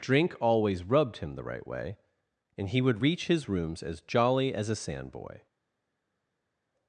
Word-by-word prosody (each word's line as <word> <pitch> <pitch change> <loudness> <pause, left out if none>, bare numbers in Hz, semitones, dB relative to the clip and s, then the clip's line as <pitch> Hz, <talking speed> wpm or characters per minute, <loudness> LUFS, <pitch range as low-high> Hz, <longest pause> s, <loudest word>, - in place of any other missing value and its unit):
Drink 145 +7 +3
always 105 -6 +3
rubbed 125 +2 +3
him 75 -4 -9
the - - -10
right - - -9
way, 65 0 -8 0.6
and 100 -1 -5
he 130 - +2
would 130 -3 +2
reach 155 +6 +2
his 165 - +1
rooms 85 -2 -3
as 85 0 -8
jolly 130 +7 +2
as 105 +1 -3
a 110 - -1
sandboy. 65 - -10
110 Hz, 155 wpm, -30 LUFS, 90-130 Hz, 0.6 s, Drink